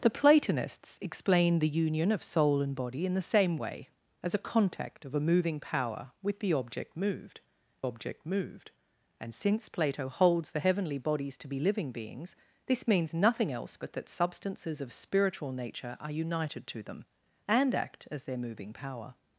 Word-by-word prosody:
The 235 - +7
Platonists 290 +6 +4
explain 175 -3 +3
the 155 0 +3
union 160 +4 +2
of 215 - 0
soul 150 -3 +3
and 140 -1 -1
body 130 +5 -3
in 185 - 0
the 190 - +1
same 185 -2 +4
way, 155 - -6 0.3
as 175 - -2
a 205 - 0
contact 200 -7 0
of 135 - -11
a 150 - +2
moving 165 0 +3
power 125 -3 -3
with 205 0 -1
the 200 -6 +1
object 130 +1 -3
moved 200 +2 -3 0.4
object 125 +3 -6
moved, 190 +1 -4 0.5
and 115 +1 -9
since 205 - 0
Plato 140 -5 -1
holds 170 +3 +4
the 150 - -2
heavenly 180 -3 +1
bodies 140 -1 -2
to 140 - -11
be 135 -1 -4
living 185 -4 +1
beings, 120 - -9 0.3
this 255 -1 0
means 175 -6 +3
nothing 215 - +4
else 120 - -6
but - - -9
that - - -7
substances 175 -3 -3
of 130 -3 -6
spiritual 190 -8 +1
nature 125 0 -6
are 150 - -7
united 160 0 -3
to 110 - -7
them, - - -12 0.4
and 250 +5 +4
act - - -4
as 145 -3 -7
their 130 -1 -4
moving 110 -4 -7
power. 125 -1 -9
160 Hz, 175 wpm, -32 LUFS, 135-190 Hz, 0.5 s, The